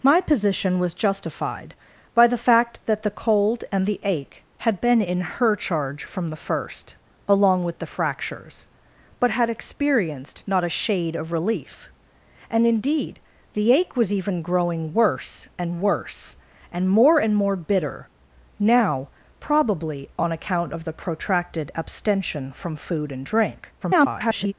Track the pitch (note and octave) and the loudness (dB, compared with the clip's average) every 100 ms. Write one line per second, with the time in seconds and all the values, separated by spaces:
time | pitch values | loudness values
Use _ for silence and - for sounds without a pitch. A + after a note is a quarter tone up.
0 | C4 E4 F4+ C4+ G3+ F#3+ F#3 F3+ F3+ - | 4 2 2 2 2 0 0 0 -2 0
1 | G3+ G3 D#3 - C#3+ G#2 D3+ - - - | 0 0 -8 -4 -4 -4 -12 -20 -20 -20
2 | _ - A#3 A#3 - A#3 A#3+ - - G#3+ | _ 4 4 4 4 4 2 -6 -2 0
3 | G#3 - - G#3 G#3 A#3 - G3 F#3+ G#3 | -2 -2 2 2 2 0 -2 -2 0 -2
4 | G3+ D#3+ C#3 - _ _ A#3+ G3 A#3+ A#3 | -2 -2 -4 -18 _ _ -2 0 2 2
5 | F#3 F3+ F3 - A#3 G#3 - E3 C#3 D3 | 2 -2 -4 0 0 0 -2 -2 -2 -6
6 | - - E3+ D#3 - D#3 - - - - | -8 -6 -4 -6 -4 -4 -4 -12 -16 -20
7 | _ _ - G3+ G3 F#3 F3 - D#3 - | _ _ 2 4 4 4 0 -4 -8 -2
8 | E3+ - - F2 B2 - - _ _ _ | -2 -2 -8 -10 -12 -18 -20 _ _ _
9 | _ _ A#3 G#3+ A#3 A3+ - - C#4+ C4+ | _ _ 0 2 -2 -2 -8 -2 2 2
10 | E3+ C#3 C3 - - F#3+ F3 - - G3 | 0 -6 -10 -12 -2 0 0 -2 -2 0
11 | E3 D#3 D#3+ E3 F#3 G3 - - - _ | -2 -4 -4 -2 0 -2 -6 -20 -20 _
12 | _ _ _ _ - A3+ A#3 A3+ B3+ D#4 | _ _ _ _ -4 2 2 2 0 -2
13 | F#3 - _ _ _ G#3 G#3+ C#4 F4+ B3+ | -2 -8 _ _ _ 0 4 4 2 0
14 | F#3+ G3+ F#3 F3+ E3+ F3+ F3 E3 D#3+ F#3 | 2 0 0 -4 0 0 0 -2 -2 4
15 | G#3+ C3 - - - - F3 F3 G3+ C#3+ | 2 2 -6 -8 -10 -6 -4 0 0 0
16 | - - - - _ _ - F3+ F#3 G3+ | -4 -12 -12 -16 _ _ -10 -2 2 6
17 | C4+ E4 A3 G#3 G3 F#3+ D#3+ G3 D3+ - | 6 6 4 2 2 -2 0 0 0 -8
18 | - _ _ - _ - G#3 B3 F#3+ C3+ | -16 _ _ -20 _ 0 4 4 4 0
19 | C#3+ _ _ _ - D4+ B3 E3+ D#3+ C#3+ | -6 _ _ _ 0 2 2 0 -2 -6
20 | C#3 - F3 D#3+ - F3+ E3 E3 D#3+ - | -8 -2 -2 -2 -2 -2 -2 -4 -6 -6
21 | - D#3+ - F3+ E3+ E3 D3 - D#3 - | -6 -4 0 0 0 -6 -6 -6 -8 -4
22 | A3+ G3 - D3+ C3 - E3+ D3+ - D#3+ | 0 0 -2 -6 -8 -8 -8 -8 -4 -4
23 | D3 C3 C3 A3+ F#3 - - _ F3 F4 | -2 -6 -2 0 0 -4 -20 _ 0 4
24 | C#4+ A#2+ A3 - G3+ | 4 2 -2 -2 -4